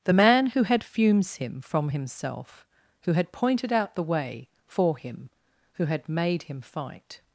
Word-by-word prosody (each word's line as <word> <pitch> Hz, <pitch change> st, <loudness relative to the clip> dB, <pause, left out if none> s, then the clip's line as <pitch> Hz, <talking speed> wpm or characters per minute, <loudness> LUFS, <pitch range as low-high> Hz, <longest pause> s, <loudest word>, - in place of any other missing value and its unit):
The 185 Hz, -, +3 dB
man 235 Hz, +7 st, +8 dB
who 255 Hz, 0 st, +2 dB
had 240 Hz, 0 st, +2 dB
fumes 205 Hz, -4 st, +3 dB
him 130 Hz, 0 st, -8 dB
from 150 Hz, +2 st, -2 dB
himself, 140 Hz, -3 st, -7 dB, 0.4 s
who 175 Hz, -, +1 dB
had 180 Hz, +1 st, 0 dB
pointed 250 Hz, 0 st, 0 dB
out 220 Hz, -4 st, +1 dB
the 180 Hz, -, -2 dB
way 135 Hz, -7 st, -4 dB, 0.2 s
for 175 Hz, -5 st, +1 dB
him, 125 Hz, -3 st, -13 dB, 0.4 s
who 175 Hz, -, -1 dB
had 155 Hz, -1 st, -3 dB
made 170 Hz, +1 st, -1 dB
him 140 Hz, -4 st, -10 dB
fight. 120 Hz, -, -12 dB
175 Hz, 170 wpm, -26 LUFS, 150-220 Hz, 0.4 s, man